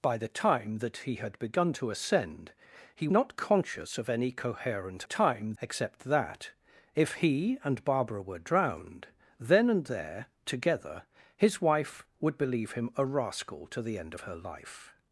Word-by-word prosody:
By 115 - +2
the 115 0 -5
time 110 0 +1
that 120 -1 -4
he 130 - -4
had - - -8
begun 160 +9 +1
to 125 -5 -4
ascend, 100 - -1 0.4
he 155 - -2
not 240 +7 +4
conscious 195 -9 +1
of 120 - -5
any 125 +1 +1
coherent 100 -6 -5
time, 110 +1 +1
except - - -4
that, - - 0 0.4
if 155 0 +3
he 170 - +2
and 130 -5 -2
Barbara 125 -8 +1
were 95 -2 -9
drowned, 80 - 0 0.3
then 195 - +7
and 190 -9 +3
there, - - -6 0.2
together, - - -1 0.3
his 210 0 +4
wife 155 -3 +2
would 155 +1 0
believe 125 -6 -1
him 120 0 -3
a 135 - +3
rascal 135 -3 -3
to 120 - -6
the 115 -2 -4
end 80 -5 -10
of - - -10
her 90 -4 -9
life. 85 - -13
125 Hz, 165 wpm, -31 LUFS, 110-155 Hz, 0.4 s, then